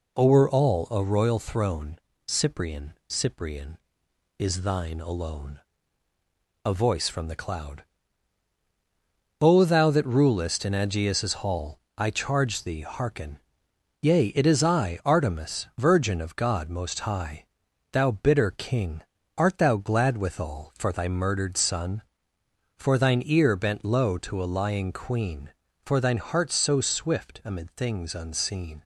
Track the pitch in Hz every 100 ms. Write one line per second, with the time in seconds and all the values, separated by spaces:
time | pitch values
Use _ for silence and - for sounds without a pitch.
0 | _ - 131 139 135 135 143 87 - 107
1 | 98 104 117 113 - 117 104 80 76 80
2 | _ _ - - 151 - 85 73 73 -
3 | _ - 127 - 82 73 73 82 _ _
4 | _ _ _ _ 101 87 95 92 85 80
5 | 82 87 82 76 71 73 _ _ _ _
6 | _ _ _ _ _ _ 110 95 117 85
7 | - - 80 80 - 87 73 73 _ _
8 | _ _ _ _ _ _ _ _ _ _
9 | _ _ _ _ 156 180 175 165 156 147
10 | 135 120 143 101 85 - 101 98 101 101
11 | 101 95 101 - 101 87 76 - _ -
12 | 107 - - 139 131 - 92 80 78 -
13 | 120 - 76 73 _ _ _ _ _ _
14 | 147 175 104 - 143 143 160 175 95 82
15 | 135 165 127 80 80 - - - 135 180
16 | 110 87 80 - 120 101 78 85 90 -
17 | - 98 80 78 _ _ _ _ _ 131
18 | 135 104 139 147 113 - - 123 90 78
19 | - _ _ - 180 - 156 107 101 110
20 | 131 117 92 - 78 71 - - 101 87
21 | 90 90 95 98 95 90 - 87 87 104
22 | _ _ _ _ _ _ _ _ - 131
23 | 131 123 139 156 147 98 104 104 101 123
24 | 120 90 - 98 90 90 104 101 95 -
25 | - 120 98 76 69 _ _ _ - 139
26 | 123 120 - 165 170 - - 139 - -
27 | 165 156 - - 110 92 85 - 123 104
28 | 82 87 80 78 - 98 85 76